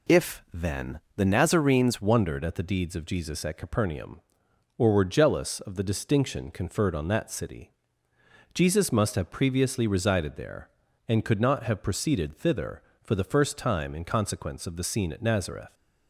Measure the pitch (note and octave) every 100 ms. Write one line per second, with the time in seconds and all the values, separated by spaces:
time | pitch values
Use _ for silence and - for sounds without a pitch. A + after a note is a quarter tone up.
0 | - F3 - - _ E2+ E2+ C#2 B1+ D#2
1 | _ - G2 G#2 D#3+ F3 C#3+ B2+ B2 -
2 | G2+ A#2 F2+ C#2 D#2+ - F2 F#2+ E2+ F2
3 | D#2+ F#2 D#2 D2+ D#2 - - - G2+ C#2+
4 | G1+ - _ _ _ _ _ - A#2 G2+
5 | F#2+ D3+ D3+ E2 - - - F#2+ F#2+ G2
6 | - C#3+ C3 - B1+ - F2 - G2+ D#2+
7 | D#2+ A2 - - - A#1 - _ _ _
8 | _ _ _ - _ - F3+ G3+ F#3 A2+
9 | G#2 - F2+ - C3+ C3 C3 - A2+ G2
10 | G2+ F#2+ D2+ C#2+ A1 G1+ - _ _ _
11 | - A2 - G2+ B2 C#3+ A2+ G#2 - -
12 | - B2 D2 - E3+ A#2 A#1+ G1+ _ _
13 | - F#2+ F#2+ C#3+ C#3+ - C3 F2+ C#2 D2
14 | F2 A#2 G2+ F#2 E2+ C#2 - E2+ F2 A#2
15 | F2+ - A2+ A2 E2+ G1+ - _ _ _